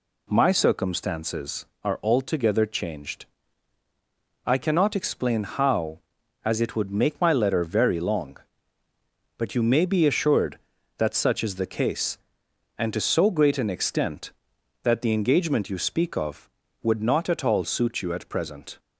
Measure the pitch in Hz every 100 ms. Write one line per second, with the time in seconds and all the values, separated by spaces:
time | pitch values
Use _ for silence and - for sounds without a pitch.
0 | _ _ _ 107 151 190 135 110 95 90
1 | - 82 80 82 71 - - _ 104 -
2 | 107 123 131 151 113 104 107 - 90 76
3 | 73 - - _ _ _ _ _ _ _
4 | _ _ _ _ - 127 156 156 202 202
5 | - - 123 113 101 - 139 104 80 80
6 | _ _ _ _ 110 110 113 113 98 101
7 | 135 - 170 139 104 92 85 101 123 85
8 | 90 104 69 69 _ _ _ _ _ _
9 | _ _ _ - 113 127 113 135 175 190
10 | 151 - 147 135 80 - _ _ _ -
11 | 110 - 135 113 110 95 95 - 123 82
12 | - - _ _ _ _ _ - 113 107
13 | - - 202 165 147 139 110 87 - -
14 | 107 73 - _ _ _ _ _ 117 117
15 | 117 110 104 156 165 131 101 92 - -
16 | 175 - 76 73 _ _ _ _ 113 110
17 | 110 147 170 170 131 104 82 - 120 -
18 | 87 85 - 95 78 73 - - _